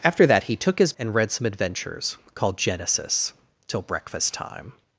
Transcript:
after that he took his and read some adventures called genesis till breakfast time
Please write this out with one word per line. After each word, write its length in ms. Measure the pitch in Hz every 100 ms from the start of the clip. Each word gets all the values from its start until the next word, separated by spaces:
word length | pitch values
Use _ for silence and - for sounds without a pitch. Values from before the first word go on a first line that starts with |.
after 220 | 170 -
that 180 | 160 101
he 120 | -
took 240 | 110 - 185
his 140 | 175 -
and 160 | 113
read 180 | 110 110
some 140 | -
adventures 720 | 117 101 92 90 - 82 - - -
called 240 | - 104 95
genesis 760 | - 87 85 - - - - - _ _ -
till 160 | 101
breakfast 500 | - 80 - 85 -
time 400 | - - - - - _